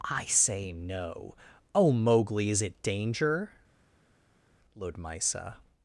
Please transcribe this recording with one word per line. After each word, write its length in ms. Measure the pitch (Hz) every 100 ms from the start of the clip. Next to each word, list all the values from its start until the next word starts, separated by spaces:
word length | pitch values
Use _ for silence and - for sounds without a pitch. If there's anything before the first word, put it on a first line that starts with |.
| -
"I 160 | 135
say 460 | - - - 98 98
no. 640 | 85 87 95 85 - - - - - _
Oh, 160 | 202 175
Mowgli, 580 | 120 113 117 104 104 104
is 140 | 104
it 180 | 104 -
danger?" 680 | - 101 110 113 151 160 208 - _ _ _ _ _ _ _ _ _ _ _ 107
lowed 200 | 92 82
Mysa. 640 | 80 82 - - 90 - _ _